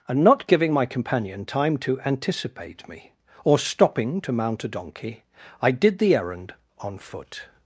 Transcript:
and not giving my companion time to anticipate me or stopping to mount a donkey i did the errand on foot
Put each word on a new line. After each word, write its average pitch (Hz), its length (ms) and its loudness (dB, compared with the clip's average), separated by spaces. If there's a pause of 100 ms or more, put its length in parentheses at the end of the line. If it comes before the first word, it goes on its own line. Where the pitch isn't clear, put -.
and 139 160 0
not 262 240 6
giving 160 260 4
my 135 120 4
companion 107 600 -4
time 147 340 0
to 131 220 -2
anticipate 135 880 -6
me - 240 -20 (300)
or 147 140 6
stopping 147 640 2
to 143 100 -6
mount 113 320 -2
a 113 40 -8
donkey 107 560 -12 (380)
i 127 100 4
did 196 280 2
the 196 160 4
errand 90 380 -6 (260)
on 98 180 -10
foot - 460 -14 (220)